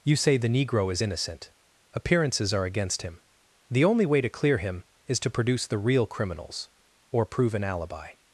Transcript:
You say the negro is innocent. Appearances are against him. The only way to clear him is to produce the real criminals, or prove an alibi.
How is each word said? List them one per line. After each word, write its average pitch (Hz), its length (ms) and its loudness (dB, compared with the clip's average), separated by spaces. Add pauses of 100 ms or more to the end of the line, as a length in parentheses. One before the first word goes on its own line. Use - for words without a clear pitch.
You 147 120 4
say 143 220 2
the 120 100 0
negro 117 440 0
is 90 120 -2
innocent. 87 500 -6 (400)
Appearances 123 640 0
are 98 100 0
against 95 380 -4
him. 85 180 -10 (500)
The 127 140 4
only 220 220 4
way 143 160 2
to 120 80 -2
clear 143 280 2
him 90 280 -6 (220)
is 127 120 -2
to 123 100 -2
produce 123 380 0
the 110 100 -2
real 117 280 2
criminals, 85 640 -8 (420)
or 117 140 2
prove 120 280 0
an 101 100 -2
alibi. 80 480 -6 (220)